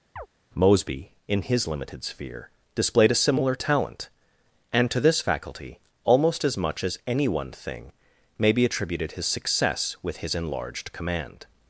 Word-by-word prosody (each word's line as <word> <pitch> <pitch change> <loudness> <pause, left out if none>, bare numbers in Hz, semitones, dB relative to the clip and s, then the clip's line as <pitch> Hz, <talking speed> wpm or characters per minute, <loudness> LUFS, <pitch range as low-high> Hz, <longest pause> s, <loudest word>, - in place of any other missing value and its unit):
Mosby, 95 -7 +3 0.2
in 100 -2 0
his 125 -3 0
limited 70 -5 -7
sphere, 65 -4 -9 0.2
displayed 110 - +5
a 120 - +4
similar 130 -2 +3
talent, 145 +2 -2 0.6
and 120 +1 +3
to 125 - 0
this 160 +4 +5
faculty, - - -5 0.3
almost 160 +7 +4
as 135 -6 +1
much 95 - -3
as 95 -1 -3
any 130 +2 +1
one 70 - -3
thing, - - -11 0.5
may 110 -1 +5
be 125 +3 +3
attributed 120 - -2
his - - -5
success - - 0
with - - -6
his - - -3
enlarged 75 -8 -6
command. 85 -6 -6
110 Hz, 150 wpm, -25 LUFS, 80-130 Hz, 0.6 s, displayed